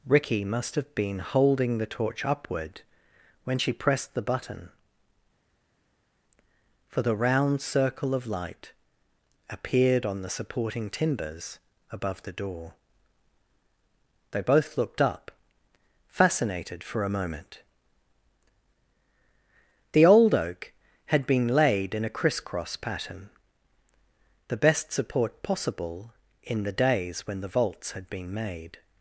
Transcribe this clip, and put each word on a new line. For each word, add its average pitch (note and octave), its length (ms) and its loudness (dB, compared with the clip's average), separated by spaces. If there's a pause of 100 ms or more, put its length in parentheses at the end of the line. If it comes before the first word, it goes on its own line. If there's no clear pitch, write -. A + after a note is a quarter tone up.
Ricky C3 360 2
must A2 320 -6
have - 200 -4
been G2 240 -2
holding C3 580 2
the A2 80 -2
torch - 400 -6
upward F2 560 -6 (640)
when B2+ 160 -2
she B2 160 -2
pressed - 400 -2
the A#2+ 80 -2
button, G2 480 -6 (2250)
for - 140 -4
the A2+ 120 0
round C3+ 460 2
circle C3+ 520 0
of B2 140 -4
light F2+ 460 -8 (760)
appeared B2+ 560 2
on G2 160 -4
the F#2 80 -8
supporting A2+ 600 -6
timbers E2+ 720 -4 (320)
above G2 320 -6
the F#2+ 100 -12
door. E2+ 420 -8 (1600)
They G#2+ 100 -2
both C#3+ 360 2
looked A#2 240 -2
up, A2+ 300 0 (800)
fascinated F#2 720 0
for A2 200 -4
a G2+ 60 -2
moment. F2+ 540 -6 (2250)
The D#3 120 10
old G#3 300 10
oak F2+ 380 -4 (340)
had C#3 200 2
been B2+ 200 4
laid A#2+ 480 2
in A2 100 -2
a A2+ 40 -4
crisscross - 680 -4
pattern, G2 520 -10 (1200)
the A#2 80 -2
best D3+ 360 2
support - 480 -2
possible G2+ 720 -6 (300)
in A2 200 -2
the G2+ 100 -2
days G2+ 540 0
when G2 140 -6
the F#2+ 80 -8
vaults G#2 440 -2
had F#2 180 -12
been F#2 240 -8
made. F2+ 440 -8 (220)